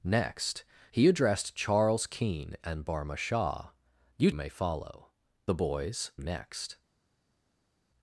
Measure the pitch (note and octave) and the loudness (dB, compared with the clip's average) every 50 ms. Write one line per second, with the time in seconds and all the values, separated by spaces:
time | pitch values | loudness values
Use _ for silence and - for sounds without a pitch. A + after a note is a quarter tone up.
0 | - F2 G#2 A#2 G#3 - - - - - - - - _ _ - - - - A#2 | 0 2 2 2 2 0 -4 -6 -6 -6 -6 -8 -14 _ _ -20 -20 -4 2 6
1 | C3 F3+ F#3 D#3+ C#3 G#2+ G2+ - - - _ - - - G#2 G#2 A2 A2 A2 A2+ | 6 6 6 6 4 2 2 2 -2 -8 _ -6 0 2 4 4 6 4 2 0
2 | - - - - B2 G#2+ E2+ D2+ C#2+ - - - - E2+ D#2+ D#2 D2+ - E2 D2+ | -2 -6 -4 -2 -2 -2 -2 -4 -6 -8 -12 -10 -6 -6 -6 -4 -4 -4 -4 -4
3 | D2 D2 C#2+ - - - A2+ A#2 G2 D2+ - - - - _ _ _ _ _ _ | -4 -6 -6 -6 -4 -2 0 0 0 0 -2 -4 -10 -14 _ _ _ _ _ _
4 | _ _ _ - B2+ G2+ D#2+ D2+ C#2+ D2 - - F#2+ F2 D#2+ D#2 - - - - | _ _ _ 2 2 2 2 0 -8 -8 -4 -2 -2 -2 -2 -4 -6 -10 -14 -18
5 | - _ _ _ _ _ _ _ _ - F#2 D#2 F2+ C#2+ C#2+ C#2+ D2 F2 A#2 - | -20 _ _ _ _ _ _ _ _ -2 0 2 2 0 0 -2 -2 -4 -4 -6
6 | - - _ - C2+ E2 F2 - - _ - - - - - _ _ _ _ _ | -8 -8 _ -8 -6 -6 -6 -6 -8 _ -12 -12 -10 -12 -14 _ _ _ _ _
7 | _ _ _ _ _ _ _ _ _ _ _ _ _ _ _ _ _ _ _ _ | _ _ _ _ _ _ _ _ _ _ _ _ _ _ _ _ _ _ _ _